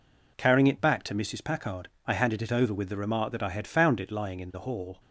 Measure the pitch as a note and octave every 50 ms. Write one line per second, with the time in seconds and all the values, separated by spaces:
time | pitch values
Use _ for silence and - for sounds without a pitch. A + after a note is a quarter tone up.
0 | _ _ _ _ _ _ _ - - C3 B2+ C3+ C3+ C#3 - - - D#3 C3 G#2
1 | - - G#2 G#2 G#2+ - - A2 - - D#3+ - - A2 F#2+ F#2 F2 - _ _
2 | _ - G#2+ F#2 B2 A#2+ A2 G2+ A2+ G#2 A#2+ A#2+ B2+ G#2+ G#2 F#2+ G2+ F#2 G#2 G2
3 | G2+ G#2 A2+ A2+ A2 - - - G#2 F#2+ F2 G#2 G#2 - - D#3+ E3 D#3+ B2 F#2+
4 | F#2 - G#2 G#2+ G#2+ G2 F#2 F#2 F2+ F2+ F2+ F#2 - C3 B2 G2+ F2+ F2+ F#2 -
5 | _ _